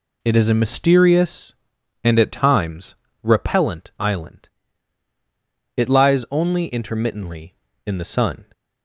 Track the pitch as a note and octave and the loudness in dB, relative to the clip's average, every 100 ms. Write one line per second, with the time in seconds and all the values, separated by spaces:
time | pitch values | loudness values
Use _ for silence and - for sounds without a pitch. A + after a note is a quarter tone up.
0 | _ _ A#2 A2+ A2 A2 A2+ - E3 F3 | _ _ 0 2 2 2 0 -2 2 4
1 | F3+ F3 F3+ - - _ _ _ _ _ | 6 4 0 -6 -16 _ _ _ _ _
2 | A#2 A2+ A2 - C#3 B2+ E2 D#2+ - - | 0 2 0 0 2 2 0 -8 -16 -20
3 | _ _ A2 A2 - G3 C#3 E2+ - _ | _ _ 0 2 2 0 0 -6 -14 _
4 | G#2 F#2+ D#2+ - _ _ _ _ _ _ | -4 -4 -8 -18 _ _ _ _ _ _
5 | _ _ _ _ _ _ _ - A#2 C3 | _ _ _ _ _ _ _ -6 0 2
6 | C#3 C#3 A#2+ D3 F3 F3+ E3+ A#2+ A2 A2 | 4 2 -2 -4 -2 -2 -4 -6 -6 -4
7 | A2+ G#2 F2+ E2 E2 _ _ _ - F#2+ | -4 -6 -10 -12 -14 _ _ _ -6 -6
8 | E2+ - G#2+ C#2 - _ _ _ | -4 -2 -2 -4 -16 _ _ _